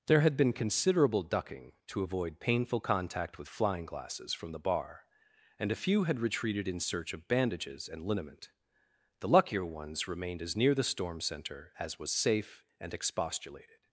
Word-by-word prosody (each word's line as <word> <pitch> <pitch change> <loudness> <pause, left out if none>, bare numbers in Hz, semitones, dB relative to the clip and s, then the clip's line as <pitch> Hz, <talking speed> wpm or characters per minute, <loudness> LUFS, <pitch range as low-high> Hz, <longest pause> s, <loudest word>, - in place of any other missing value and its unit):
There 155 -1 +8
had 155 -2 +5
been 135 -3 +5
considerable 130 - +4
ducking 65 -7 -5
to 100 - -3
avoid 90 -3 -3
painful 120 0 +1
contact 95 -5 -2
with 75 0 -12
flying 95 -3 -1
glasses - - -6
from 80 - -6
the 80 - -8
bar, - - -2 0.6
and 105 +1 0
a - - -9
few 195 0 +3
had 160 -8 0
retreated 105 -3 -1
in 90 -1 -4
search 85 -1 -2
of 80 +1 -12
bandages 120 - 0
and 80 - -10
liniment; 95 -6 -5 0.7
the - - -5
luckier 95 -3 +6
ones 80 0 -5
remained 90 -1 -6
as 85 0 -3
near 130 +6 +6
the 135 -2 +1
storm 85 -6 -2
center - - -5
as - - -6
was - - -2
safe 105 - +1 0.2
and - - -10
expostulated. 450 0 -3
100 Hz, 170 wpm, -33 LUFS, 85-120 Hz, 0.7 s, There